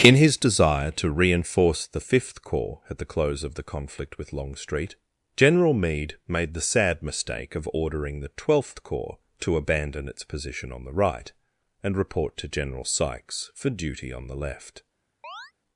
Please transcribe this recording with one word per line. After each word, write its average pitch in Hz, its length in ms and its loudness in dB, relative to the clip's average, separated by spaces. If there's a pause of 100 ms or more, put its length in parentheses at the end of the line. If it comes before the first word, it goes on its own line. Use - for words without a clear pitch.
In 123 120 12
his 147 200 6
desire 78 580 4
to - 180 -2
reinforce 87 720 4
the - 140 -8
Fifth - 420 0
Corps - 480 -4
at - 80 -10
the - 80 -8
close 73 380 -2
of 73 100 -8
the 78 80 -10
conflict 71 560 -10
with - 160 -10
Longstreet, 69 640 -6 (420)
General 160 380 6
Meade 78 420 0 (100)
made 85 280 -2
the 80 120 -4
sad 92 360 2
mistake 64 500 -6
of 80 180 -4
ordering 73 480 -2
the 69 120 -10
Twelfth - 500 0
Corps - 380 -8 (220)
to 85 160 0
abandon 73 500 -2
its - 160 -14
position 67 480 -10
on 64 140 -14
the 67 80 -12
right 85 400 0 (500)
and 98 140 0
report 90 400 -2
to - 100 -10
General 67 380 -6
Sykes - 680 -4
for - 160 -4
duty 76 440 -6
on 62 140 -12
the 67 100 -10
left. - 460 -10 (920)